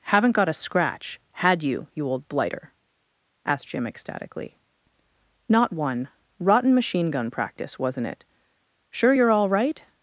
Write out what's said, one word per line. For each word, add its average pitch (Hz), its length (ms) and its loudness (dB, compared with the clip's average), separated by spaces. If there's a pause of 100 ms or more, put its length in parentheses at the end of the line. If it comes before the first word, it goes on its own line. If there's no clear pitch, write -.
"Haven't 214 320 2
got 196 160 2
a 160 40 -2
scratch, - 640 -4 (140)
had 180 300 2
you, 135 300 -2
you 147 140 -4
old 131 200 -4
blighter?" - 460 -4 (720)
asked 143 220 -4
Jim 127 200 -4
ecstatically. - 720 -12 (880)
"Not 226 240 2
one. 135 380 -4 (300)
Rotten 226 340 4
machine 180 380 0
gun 123 200 -2
practice, - 480 -8
wasn't 127 280 -2
it? - 160 -10 (680)
Sure 254 240 2
you're 247 200 4
all 208 180 4
right?" 220 340 0 (200)